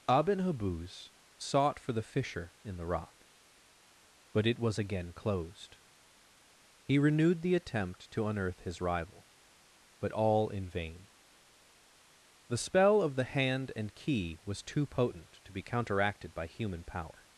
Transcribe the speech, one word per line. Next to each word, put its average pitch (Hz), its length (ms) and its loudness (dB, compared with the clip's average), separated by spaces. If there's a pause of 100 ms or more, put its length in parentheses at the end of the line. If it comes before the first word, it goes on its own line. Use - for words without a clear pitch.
Aben 156 320 4
Habuz 101 720 -2 (260)
sought 139 420 2
for - 140 -6
the 110 80 0
fissure - 640 -6
in 95 140 -8
the 82 80 -8
rock, - 420 -4 (1040)
but 107 160 4
it 117 100 2
was 113 220 0
again 95 340 -6
closed. 92 640 -4 (1040)
He 135 160 2
renewed 156 440 4
the 180 140 2
attempt 101 560 -4
to 110 160 0
unearth 98 340 -2
his 87 200 -8
rival, 87 460 -4 (720)
but 104 120 -4
all 107 380 2
in 98 180 -6
vain. 85 420 -8 (1400)
The 120 100 -2
spell 196 460 6
of 147 140 0
the 131 80 0
hand 131 520 0
and 107 180 -6
key 90 500 -2
was 101 180 -6
too 147 240 -2
potent - 580 -4
to - 80 -20
be 95 100 -6
counteracted 101 720 -2
by 82 140 -6
human 95 380 -6
power. 80 420 -10 (100)